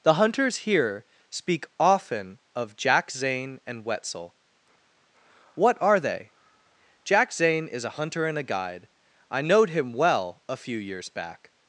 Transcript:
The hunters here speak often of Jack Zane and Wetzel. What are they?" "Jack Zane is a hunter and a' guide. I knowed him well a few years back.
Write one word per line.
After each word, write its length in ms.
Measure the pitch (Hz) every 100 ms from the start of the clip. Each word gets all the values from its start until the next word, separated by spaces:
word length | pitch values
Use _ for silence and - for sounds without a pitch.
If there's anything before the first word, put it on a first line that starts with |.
The 120 | 160
hunters 420 | 160 214 226 269 -
here 480 | 214 190 117 101 _ _ _
speak 380 | - - 165 - -
often 600 | 165 196 - 110 95 95 _
of 200 | 123 113
Jack 360 | 107 131 143 -
Zane 480 | 131 135 131 131 131
and 200 | - 117
Wetzel. 500 | 110 107 - 87 87 _ _ _ _ _ _ _ _ _ _ _ _ -
What 220 | 220 240
are 180 | 190 202
they?" 320 | 131 87 - _ _ _ _ _ _ _
"Jack 280 | - 202 247
Zane 360 | - 165 160 160
is 160 | 123
a 80 | 117
hunter 340 | - 156 165 160
and 120 | 151
a' 60 |
guide. 440 | 135 98 92 90 110 _ _ _ _
I 120 | 127
knowed 280 | 156 208 214
him 240 | 160 127
well 480 | 117 170 127 90 - -
a 80 | 131
few 220 | - 113
years 320 | 98 95 -
back. 420 | - 85 82 _ _